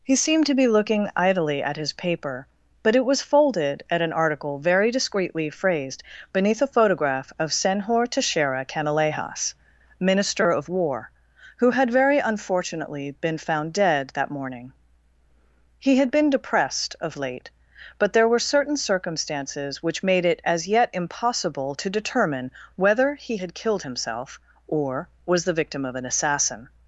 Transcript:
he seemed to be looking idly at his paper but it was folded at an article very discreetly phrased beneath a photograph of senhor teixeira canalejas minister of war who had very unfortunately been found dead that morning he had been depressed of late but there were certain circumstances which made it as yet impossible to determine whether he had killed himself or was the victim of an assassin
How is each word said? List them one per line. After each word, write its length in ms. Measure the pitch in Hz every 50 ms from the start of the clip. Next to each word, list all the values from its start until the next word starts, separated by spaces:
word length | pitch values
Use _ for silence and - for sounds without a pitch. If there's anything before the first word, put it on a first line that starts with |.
| _
he 120 | - 269
seemed 320 | 254 - 311 311 320 302
to 80 | 285 277
be 120 | 254 262
looking 440 | 240 220 214 214 - 220 208 208 - _
idly 460 | - 180 190 190 190 160 151 147 139
at 160 | - 143 147
his 160 | 151 151 143 -
paper 540 | - - 180 170 - - 143 131 123 139 _ _ _ _ _ _ _
but 140 | _ 226 220
it 100 | 262 247
was 160 | 240 277 262
folded 640 | - - - 294 302 285 226 175 147 139 143 - -
at 140 | - 175 170
an 100 | 170 165
article 460 | - 160 160 156 151 - - 147 143
very 320 | 139 143 175 180 190 208 233
discreetly 640 | 233 262 - - - 202 180 - - 160 156 151
phrased 500 | - - - 190 175 151 135 135 - - - - - - - _ -
beneath 260 | 190 190 208 220 220 285
a 100 | 269 -
photograph 580 | 240 220 208 180 - 151 139 135 131 135 - -
of 160 | - 160 151 -
senhor 540 | - - 190 190 208 196 208 233 233 240
teixeira 580 | 240 - 277 247 - - 170 147 139 131 131 131
canalejas 880 | - - 156 151 151 147 156 156 156 151 139 95 - - - - - - _ _ _ _ _ _ _ _ _
minister 500 | 185 190 190 196 202 - - - 190 175
of 180 | 156 147 143
war 440 | - 180 185 175 151 131 110 - - _ _ _ _ _ _ - - _
who 120 | - 240 247
had 240 | 233 254 269 233 233
very 240 | 262 269 277 285
unfortunately 920 | 285 - 226 214 208 - - 190 180 175 - - 160 151 - 151 143 139 143
been 260 | 139 _ - 165 160
found 360 | 151 - - 160 151 151 160 160
dead 360 | 202 202 180 156 139 135 135 _
that 160 | 143 135 -
morning 420 | 147 139 135 131 127 120 123 127 _ _ _ _ _ _ _ _ _ _ _ _ _ _ _ _ _ _ _ _ _
he 200 | _ - 269 269
had 120 | 254 277 247
been 220 | - 302 302 294
depressed 640 | 269 - - - - 196 147 131 - - - - - _
of 160 | - 160 -
late 360 | 143 139 131 123 127 _ - _ _ _ _ _ - - - - _
but 120 | 208 202
there 180 | - 226 226 226
were 100 | 233 233
certain 380 | - - - 285 277 285 294
circumstances 1040 | 277 - - 196 185 - 180 165 147 - - 151 143 139 - - 147 139 139 135 - -
which 180 | 165 156 -
made 240 | - 190 185 185 175
it 160 | 175 160 - -
as 240 | - 170 170 165
yet 220 | 185 208 233 240 - -
impossible 840 | 185 175 165 - - 233 240 240 - - 170 143 143 135 139 139
to 180 | - - 196 185
determine 560 | 214 214 - - 254 214 165 143 131 127 131 _ - - - _
whether 380 | - 185 202 214 233 262 285 294
he 240 | 277 - - 233
had 160 | 196 185 170 _
killed 300 | - - 226 214 185
himself 580 | - 139 123 - - 120 113 117 131 - - - _ _ _ _ _ -
or 400 | 160 151 143 135 127 139 175 _ _ _ _
was 180 | - 180 175
the 160 | 170 185 165 165
victim 260 | 151 _ - 143 135
of 120 | 127 123
an 80 | 131 123
assassin 640 | 127 - - - 151 143 139 - - 123 104 123 - _ _ _